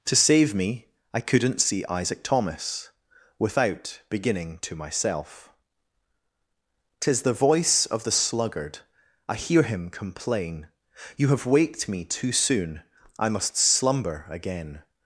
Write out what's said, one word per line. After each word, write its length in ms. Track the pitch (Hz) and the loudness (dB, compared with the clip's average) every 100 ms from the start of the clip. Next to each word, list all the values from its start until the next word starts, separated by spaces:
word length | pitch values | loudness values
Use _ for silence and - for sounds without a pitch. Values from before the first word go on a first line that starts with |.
To 100 | - | 2
save 380 | - - 156 151 | 2 6 6 6
me 340 | 101 95 120 _ _ _ | 2 -2 -4 _ _ _
I 60 | 113 | -6
couldn't 400 | - 123 123 - | 2 2 2 0
see 240 | - 98 | 0 0
Isaac 380 | - 90 90 - | -2 -4 -4 -6
Thomas 680 | - 135 95 80 - - - _ _ _ _ _ | 0 0 0 -6 -8 -10 -12 _ _ _ _ _
without 600 | 107 - 117 85 - - _ | -2 2 0 -2 -10 -16 _
beginning 500 | 107 117 95 82 82 | -4 -2 -2 -6 -10
to 160 | - | -10
myself: 760 | 82 76 - 107 80 - - - _ _ _ _ _ _ _ _ _ _ _ _ _ _ _ | -10 -6 -4 -2 -2 -6 -18 -20 _ _ _ _ _ _ _ _ _ _ _ _ _ _ _
"'Tis 240 | - 123 | 0 2
the 100 | 131 | 0
voice 520 | 113 139 160 165 - | 4 4 4 4 2
of 180 | - 113 | 2 -2
the 80 | 117 | 0
sluggard; 680 | - - 117 113 - 76 - _ _ _ _ - | 0 0 -2 -2 -4 -8 -12 _ _ _ _ -8
I 80 | |
hear 280 | 107 - 165 | -6 2 4
him 260 | 127 98 87 | 4 -2 -6
complain, 760 | - 98 - - 113 85 80 80 _ _ - - - | -8 -10 -8 -4 -2 -4 -8 -12 _ _ -20 -16 0
You 120 | 139 | 2
have 160 | 135 | 2
waked 420 | 123 143 160 - - | 6 4 4 -2 -6
me 160 | 95 | -6
too 260 | 85 - 127 | -6 -4 -2
soon, 520 | 117 - 123 85 78 - _ _ - | 0 2 2 0 -8 -16 _ _ -2
I 120 | 110 | -2
must 280 | 107 - - | 0 -2 0
slumber 680 | - - 127 135 92 76 - | 2 4 2 2 -2 -6 -8
again. 540 | 85 95 90 78 73 _ _ | -8 -6 -6 -8 -14 _ _